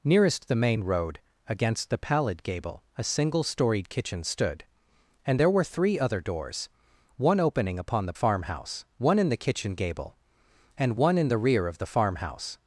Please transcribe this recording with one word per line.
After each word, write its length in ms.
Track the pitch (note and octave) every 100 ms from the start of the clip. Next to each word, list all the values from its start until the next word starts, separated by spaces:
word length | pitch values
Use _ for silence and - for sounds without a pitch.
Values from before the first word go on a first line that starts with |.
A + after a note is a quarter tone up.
Nearest 440 | C#3+ F#3+ G3 - -
the 80 |
main 280 | A#2 A#2+ A2
road, 360 | F#2+ F2+ E2 D2+ _ _
against 460 | - G#2+ A2+ A2+ -
the 60 | A#2+
pallid 440 | - D3+ B2+ F2
gable, 400 | - F2+ E2+ - _ -
a 60 |
single 400 | A2+ - D3+ -
storied 440 | - - B2 G#2+ F2+
kitchen 360 | - - F#2
stood, 400 | D#2+ - F#2+ D2+ - _ _ _ _ _
and 140 | - C3+
there 100 | E3
were 140 | G3
three 360 | E3+ - F#3+ F3+
other 200 | C3 G2
doors, 500 | E2 E2 C2+ - - _ _ _ _ -
one 220 | C3+ G3
opening 380 | E3 - F#2+ F2+
upon 300 | - A2+ F#2
the 60 |
farmhouse, 720 | - A#2 G2 F2+ D#2+ - - - _
one 200 | C3 G#3
in 120 | F3+
the 120 | A#2+
kitchen 320 | - - G#2
gable, 420 | F#2 F2+ D#2 - _ _ _ _ _ _ -
and 180 | B2+
one 220 | A2 D#3 F3+
in 120 | D3
the 100 | A2+
rear 280 | B2 A#2 F2
of 120 | D#2+
the 80 | F#2+
farmhouse. 720 | B2 G#2 F#2 F2+ - - -